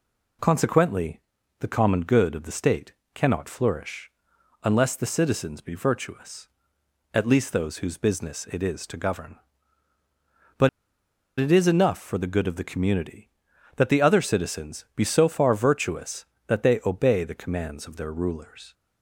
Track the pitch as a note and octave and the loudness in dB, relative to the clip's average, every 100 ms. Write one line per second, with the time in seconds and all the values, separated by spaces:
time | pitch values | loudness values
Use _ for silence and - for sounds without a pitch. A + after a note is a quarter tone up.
0 | _ _ _ _ - E3 C#3 D#3+ E3+ F#2+ | _ _ _ _ 0 2 4 4 4 0
1 | D#2+ - _ _ _ _ - - G#2+ F#2 | -4 -8 _ _ _ _ -6 2 2 2
2 | E2+ A#2+ F2 D2+ D#2+ - C#3+ E2 - _ | 2 2 2 -2 -10 -2 0 -2 -6 _
3 | _ - C#3+ G2 - - B2 D#2 - - | _ -2 0 0 -4 -2 0 0 -8 -16
4 | - _ _ _ _ _ A2 G#2+ B2+ - | -20 _ _ _ _ _ 0 2 2 0
5 | - - D#3+ G#2+ D#2+ D2 - E2+ C#3 A#2+ | -4 0 0 0 -6 -10 -12 -4 -2 -2
6 | - - - - - _ _ _ _ _ | -6 -16 -18 -20 -20 _ _ _ _ _
7 | _ A2+ A2 C3+ - F#2 D#2 - F#2 E2 | _ -2 4 2 2 -4 -4 -6 -8 -2
8 | A2 F#2+ E2 - - A2 F#2+ D#2 - F2 | -2 -2 -8 -10 -10 -4 -4 -6 -12 -6
9 | F#2+ F2 D#2 - _ _ _ _ _ _ | -4 -6 -12 -20 _ _ _ _ _ _
10 | _ _ _ _ _ _ C3 _ _ _ | _ _ _ _ _ _ 2 _ _ _
11 | _ _ _ - C#3 F3+ F3 E3+ F#3 G#2 | _ _ _ -4 2 4 4 4 2 0
12 | - G2 F#2 G2 F#2+ F2 F2 F#2 F#2+ G2 | -6 -4 0 0 0 -4 -6 -2 0 0
13 | D#2 - _ _ _ _ _ - C3 C#3 | -2 -14 _ _ _ _ _ -2 2 4
14 | D3 G3+ - G2 E2+ - D#2 D#2+ _ - | 4 4 2 -2 -2 -8 -12 -14 _ -4
15 | C3+ - D#3+ - C3+ G#2+ B2 D3 - D#2+ | 0 4 2 4 2 4 2 2 -2 -6
16 | - - _ _ - A2 B2+ - G2 F#2 | -10 -14 _ _ -4 0 2 2 0 0
17 | C3+ G2+ E2 D#2 - F2 D#2 D2 - D#2+ | 2 2 -2 -8 -6 -6 -6 -10 -16 -10
18 | D#2 D#2+ F2+ D#2+ D2 - - _ _ _ | -8 -2 -4 -4 -12 -20 -20 _ _ _